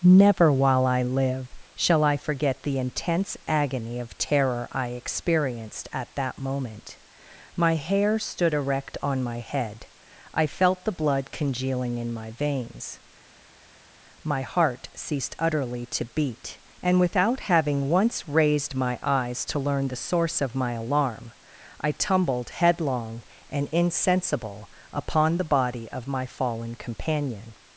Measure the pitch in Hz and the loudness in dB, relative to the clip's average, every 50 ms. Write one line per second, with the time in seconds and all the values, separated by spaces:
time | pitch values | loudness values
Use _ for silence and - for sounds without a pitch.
0 | - 180 180 190 202 202 202 - 175 156 139 131 135 135 131 127 127 127 127 127 | 10 12 10 12 10 8 8 6 6 6 6 4 4 4 4 4 4 4 2 2
1 | 123 123 127 135 135 131 127 131 131 123 - - - - - - - - 170 156 | 0 0 0 0 0 0 0 -4 -6 -10 -12 -16 -16 -16 -8 -4 2 2 4 4
2 | 151 147 147 139 - - 147 131 151 139 131 - - 147 135 135 127 127 - - | 4 2 2 0 -2 -4 -2 0 0 0 0 0 -2 -2 0 0 -2 -2 -4 -4
3 | - - 165 175 196 - - - - - 156 151 147 135 135 123 113 113 120 123 | -2 -2 0 0 -2 -4 -6 -10 -4 -2 0 0 0 0 -2 -4 -4 -6 -6 -6
4 | 120 117 - - - - 147 143 139 131 123 120 120 - - 135 127 123 123 123 | -6 -8 -8 -10 -2 0 2 2 2 2 0 -2 -6 -6 -4 -6 -4 -4 -6 -8
5 | - - - - - 180 165 160 147 131 120 117 113 107 - - - - - 135 | -8 -8 -8 -4 0 0 2 2 0 -2 -4 -6 -10 -10 -12 -14 -14 -8 -6 -6
6 | 123 - - - 135 127 - - 135 135 135 139 131 113 110 101 - - - - | -6 -6 -6 -4 -4 -4 -4 -4 -4 -4 -2 -2 -4 -6 -8 -12 -16 -18 -20 -20
7 | - - - - - - - - - - - - 170 165 165 156 143 160 196 196 | -20 -20 -20 -20 -20 -20 -20 -20 -20 -10 -2 0 2 2 2 0 -2 0 0 2
8 | 202 208 220 214 - - - - 175 165 151 147 139 139 135 139 - - - - | 2 2 0 0 -4 -6 -2 0 0 2 2 0 0 0 -2 -2 -4 -6 -10 -4
9 | - 143 135 131 127 120 117 117 110 - - 139 120 107 104 113 - - - - | -2 -2 0 0 -2 -2 -4 -6 -8 -4 -4 -2 -2 -4 -6 -12 -16 -20 -20 -20
10 | - - - - - - - - 156 151 - - 190 180 185 - - 220 180 - | -20 -20 -20 -20 -20 -6 -2 0 0 0 0 2 2 2 2 2 -2 -6 -2 0
11 | 156 147 135 139 131 - - - 151 143 127 120 131 131 131 123 123 123 120 120 | 0 2 2 0 -2 -4 -6 -2 -2 -2 0 -2 -2 -2 -2 -2 -2 -2 -4 -4
12 | 117 117 117 113 110 113 110 - 147 147 143 135 120 113 - 117 - - - - | -4 -4 -6 -6 -8 -10 -6 -4 -2 -2 -2 -2 -4 -6 -10 -12 -12 -12 -12 -16
13 | - - - - - - - - - - - - - - - - - - - - | -20 -20 -20 -20 -20 -20 -20 -20 -20 -20 -20 -20 -20 -20 -20 -20 -20 -20 -20 -20
14 | - - - - - 156 147 135 131 - - 175 170 139 123 - - - - - | -20 -20 -20 -10 -4 -4 -4 -4 -4 -4 0 2 2 2 0 -4 -12 -16 -14 -14
15 | - - 151 139 - - - - 160 165 156 151 135 120 123 120 120 - - - | -6 -4 -4 -4 -4 -8 -4 -2 -2 0 0 0 -2 -2 -4 -6 -6 -6 -6 -6
16 | 127 123 - 160 151 131 113 - - - - - - - - - - 180 180 180 | -6 -4 -2 -2 -2 -2 -4 -8 -14 -16 -16 -16 -20 -20 -20 -4 0 2 4 4
17 | 180 175 - 190 185 220 262 - - - 180 165 147 147 143 139 139 139 165 185 | 4 4 2 2 2 2 0 -2 0 2 2 2 4 2 0 0 0 2 2 4
18 | 214 233 - - - 170 143 160 156 151 151 147 - - 135 131 127 123 123 - | 2 2 0 -4 -8 0 2 4 4 4 2 0 0 -2 -2 -2 -2 -2 -2 -4
19 | - 143 139 135 123 123 123 - - - - 147 135 143 139 139 139 135 127 - | -2 0 0 0 0 -4 -6 -6 -8 -4 -4 -2 -2 0 0 0 0 -2 -4 -6
20 | - - 180 170 165 160 - - 147 123 113 135 127 120 120 117 113 120 143 147 | -4 -2 0 0 0 0 0 -2 -4 -2 -2 -2 -2 -2 -2 -4 -4 0 0 0
21 | 143 123 110 113 117 117 - - - - - - - - - - - 151 147 - | 0 0 -2 -8 -14 -16 -18 -20 -20 -20 -20 -20 -20 -20 -10 -4 -4 -4 -2 -2
22 | - - 190 185 185 147 127 123 120 - - - 175 170 175 - 165 143 127 123 | -2 0 2 2 2 2 0 -2 -4 -6 -4 2 2 2 4 2 0 -2 -2 -2
23 | 113 110 113 117 - - - - - - - 143 143 139 - 170 175 175 - - | -4 -6 -10 -12 -12 -16 -20 -20 -14 -6 -4 -4 -2 0 0 2 2 2 0 0
24 | - 185 180 185 - - - 123 113 104 101 101 104 - - - - - - 143 | 0 2 2 2 0 -2 -4 -4 -4 -8 -10 -10 -14 -18 -20 -20 -20 -8 -8 -6
25 | - - - 156 156 160 170 175 180 151 147 135 127 123 120 120 113 - - 131 | -6 0 2 2 2 2 2 0 0 0 2 2 2 0 -2 -6 -10 -8 -10 -8
26 | 117 135 139 131 131 123 - - 135 123 113 113 117 117 117 - - - 113 - | -6 -6 -4 -4 -6 -8 -4 -4 -2 -2 -2 -4 -6 -8 -8 -8 -8 -8 -6 -4
27 | - - 156 151 147 135 113 104 113 113 110 - - - - | -2 -2 -2 -2 -2 -4 -6 -6 -10 -16 -18 -20 -20 -20 -20